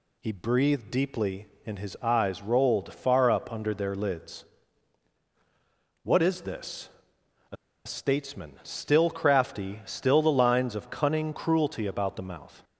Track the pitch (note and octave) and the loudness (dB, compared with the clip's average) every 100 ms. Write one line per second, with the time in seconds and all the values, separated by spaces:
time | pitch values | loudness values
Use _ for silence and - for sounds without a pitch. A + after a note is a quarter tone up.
0 | _ _ A2+ G2 A2+ B2 C#3+ C3+ G2+ B2 | _ _ -6 -4 0 2 4 0 -2 -2
1 | C#3 - G2+ F#2+ G2+ _ - G2 G2 - | -2 0 -2 -2 -12 _ -10 -6 -8 -4
2 | A#2 A#2+ G2 F2+ G2 A#2+ C3+ G#2+ F2+ - | 0 2 2 -2 0 2 4 2 -2 -4
3 | B2+ B2+ B2 G#2 - A2+ G#2+ G2+ G2 G2 | 0 4 4 2 -2 -6 -4 -2 -4 -2
4 | G#2 E2 - - - _ _ _ _ _ | -4 -4 -10 -20 -20 _ _ _ _ _
5 | _ _ _ _ _ _ _ _ _ _ | _ _ _ _ _ _ _ _ _ _
6 | G2+ E3 E3+ F3+ G2 D#2 - - - - | 2 4 4 0 -8 -10 -10 -14 -16 -20
7 | _ _ _ _ _ - _ _ - - | _ _ _ _ _ -18 _ _ -14 -6
8 | - C#3+ - - D#2 C2+ - - - D3+ | -2 -2 -4 -12 -14 -14 -14 -14 2 2
9 | E3 - D3 C#3 B2+ - F#2+ G2+ - - | 2 2 4 4 2 -4 -8 -8 -12 -2
10 | B2+ D3 D#3 C3+ B2 B2 B2+ G#2+ - - | 4 4 4 4 4 4 0 -6 -8 0
11 | D3 D#3 D#3 D3 - D#3+ D3+ - G2+ F#2+ | 0 2 -2 -4 0 2 2 0 -4 -2
12 | G2 - F#2 E2 - - _ | -2 -4 -8 -10 -14 -20 _